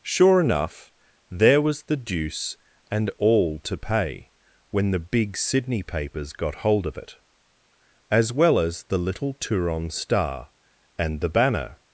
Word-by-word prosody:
Sure 185 0 +6
enough, 80 - -1 0.4
there 110 +10 +6
was 150 0 -1
the 150 - -1
deuce 90 - -4 0.3
and 105 -1 -1
all 105 -8 +3
to - - -5
pay - - -3 0.4
when 100 -1 0
the 90 - 0
big 100 +3 -1
Sydney 125 -5 0
papers 75 -2 -7
got - - -5
hold 105 -3 +1
of - - -5
it, - - -14 0.9
as 115 +2 +3
well 165 +6 +5
as 85 0 -1
the 95 - -2
little 95 +10 -3
'Turon 85 - -3
Star' 70 -5 -2 0.5
and 80 -3 -2
the - - -1
'Banner'. - - +1
100 Hz, 145 wpm, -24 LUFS, 80-120 Hz, 0.9 s, Sure